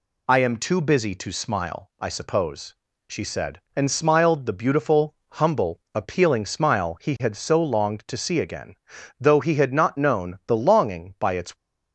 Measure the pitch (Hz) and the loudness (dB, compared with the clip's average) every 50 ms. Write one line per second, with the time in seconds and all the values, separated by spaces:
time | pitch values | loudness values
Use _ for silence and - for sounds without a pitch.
0 | _ _ _ _ _ - 127 131 127 123 120 110 - - 180 185 151 135 151 131 | _ _ _ _ _ 2 4 4 4 2 0 -4 -2 0 0 0 2 2 2 2
1 | 110 107 92 - - 98 90 - - - 107 95 87 80 - - - _ _ _ | 2 -4 -8 -8 -10 -10 -8 -8 -6 -4 -4 -4 -4 -6 -8 -12 -14 _ _ _
2 | - 92 - - - - - 104 90 78 71 - - - _ _ _ _ _ _ | -8 -6 -6 -8 -8 -2 0 0 0 0 -6 -12 -16 -20 _ _ _ _ _ _
3 | _ _ - - 104 - - 98 80 71 69 - _ _ _ 143 139 135 - - | _ _ -10 -8 -8 -6 -4 -6 -6 -6 -8 -14 _ _ _ -2 -2 0 -2 0
4 | 160 160 156 160 170 170 165 147 127 117 104 92 113 131 139 160 156 - 156 151 | 2 4 4 6 4 4 2 2 -2 -6 -6 -2 -2 0 0 0 2 4 2 2
5 | 151 151 _ _ _ _ - - 156 165 156 117 98 82 82 _ _ _ _ 110 | 2 0 _ _ _ _ -2 0 0 0 2 0 -2 -2 -4 _ _ _ _ -6
6 | 101 - - - 180 165 135 110 104 - - - 156 151 127 104 87 85 87 - | -6 -4 0 2 2 4 4 0 -2 -6 -4 -2 0 2 2 0 0 -4 -6 -6
7 | - 156 139 - 127 113 104 - - - 160 165 170 147 117 107 104 104 107 104 | -6 -6 -4 -2 -4 -4 -4 -4 -2 0 0 2 2 0 0 0 0 -2 -4 -8
8 | _ - - - - - 180 151 - 80 90 73 57 - - _ _ _ - - | _ -10 -10 -8 -4 -2 -2 -2 -2 -4 -8 -12 -12 -16 -20 _ _ _ -20 -20
9 | - - _ _ 120 147 151 147 123 165 156 139 139 127 127 151 165 175 - 139 | -20 -20 _ _ 4 6 6 6 4 2 2 2 2 2 2 0 0 0 0 0
10 | 143 147 123 98 90 90 90 - _ - 120 110 120 175 214 220 165 110 90 82 | 0 2 2 0 -2 -8 -10 -12 _ 0 0 2 4 4 4 4 4 0 -4 -8
11 | 85 98 - _ - 98 92 90 87 - - _ _ _ _ _ _ _ | -12 -16 -8 _ -2 -2 -2 -2 -6 -8 -16 _ _ _ _ _ _ _